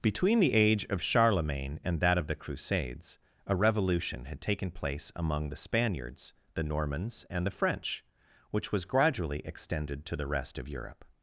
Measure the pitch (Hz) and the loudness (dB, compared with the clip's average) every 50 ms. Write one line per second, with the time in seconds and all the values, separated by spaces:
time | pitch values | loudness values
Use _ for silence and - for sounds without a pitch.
0 | - 110 101 - 175 196 226 233 190 131 - 110 107 107 110 104 - - 98 87 | 2 2 2 4 4 4 6 6 6 6 6 6 6 6 6 2 2 -2 -2 -2
1 | - - - 123 117 117 104 87 78 76 69 69 67 69 71 - - 90 85 78 | 0 2 4 6 6 6 6 4 2 0 -2 -2 -4 -4 -6 -4 -2 -2 0 2
2 | 90 87 90 90 76 78 - - - - 71 69 - - 101 90 69 62 62 71 | 4 4 4 2 2 0 -4 -4 -4 -8 -6 -6 -2 0 0 0 0 -4 -8 -10
3 | - - - _ _ _ _ _ _ - 98 90 104 110 104 107 95 92 87 85 | -12 -12 -14 _ _ _ _ _ _ -2 0 4 4 4 4 4 2 2 2 2
4 | - - - 62 62 67 69 - - - 104 - 90 90 87 - - 73 69 73 | 2 -2 -6 -8 -8 -8 -8 -6 -2 -2 -2 -2 -2 -6 -4 -4 -4 -2 -2 -2
5 | - - - - 85 78 76 76 76 73 76 - - - - 113 120 113 92 69 | -6 -6 -4 -2 0 0 0 0 -2 -4 -6 -8 -6 -2 0 0 2 0 -2 -4
6 | 60 60 65 - - - _ _ _ _ _ 82 80 76 76 76 76 73 71 76 | -6 -8 -10 -12 -14 -14 _ _ _ _ _ -4 -2 -2 0 -2 0 -2 -2 -4
7 | 95 117 - - - _ - 90 90 95 - - 196 185 139 - - - - - | -4 -6 -6 -8 -10 _ -4 -2 -2 -2 -2 -2 -2 -2 -2 -4 -6 -8 -8 -8
8 | _ _ _ _ _ _ _ _ _ _ - 107 - - - 98 90 - - 131 | _ _ _ _ _ _ _ _ _ _ -4 -4 -2 0 -2 -2 -2 0 2 2
9 | 147 160 131 - 87 73 73 76 - - - - - - 82 78 76 71 71 71 | 2 2 2 0 -2 -2 -4 -4 -6 -8 -10 -10 -6 -4 -2 -2 -2 -4 -6 -8
10 | 73 - 85 76 71 69 71 69 67 - - - 65 71 71 62 55 50 - _ | -6 -6 -4 -4 -2 -2 -2 -2 -2 -4 -8 -8 -8 -6 -8 -8 -8 -10 -14 _
11 | - - _ _ | -20 -20 _ _